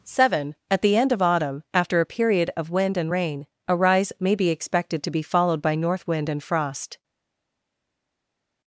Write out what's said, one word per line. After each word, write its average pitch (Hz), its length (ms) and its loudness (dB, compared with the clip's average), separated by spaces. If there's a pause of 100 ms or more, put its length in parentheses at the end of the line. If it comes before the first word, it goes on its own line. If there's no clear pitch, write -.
Seven, 165 520 0 (160)
At 196 100 0
the 208 160 4
end 254 140 2
of 202 100 0
autumn, 165 420 0 (100)
after 175 280 2
a 170 40 2
period 185 520 0
of 160 140 -6
wind 190 260 0
and 165 160 -2
rain, 160 360 -4 (220)
a 180 80 2
rise 190 440 2
may 190 160 2
be 185 140 0
expected 170 540 -2
to 165 60 -4
be 156 120 -2
followed 175 400 0
by 156 140 0
north 170 300 -2
wind 156 240 -2
and 147 120 -4
frost. 151 560 -6 (1800)